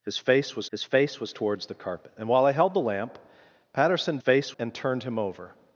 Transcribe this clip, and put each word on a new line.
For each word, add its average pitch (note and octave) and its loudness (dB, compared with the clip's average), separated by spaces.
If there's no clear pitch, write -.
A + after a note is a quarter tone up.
His - -6
face C3+ 2
was A2 -8
his - -8
face C#3 2
was A2 -8
towards G#2 -4
the F#2+ -14
carpet, - -10
and A2 -8
while B2+ 6
I C#3 4
held F3 2
the G3 2
lamp, A2 -4
Patterson D#3+ 0
face C3+ 2
and A#2 -4
turned B2+ -4
him A#2 -6
over. F2+ -8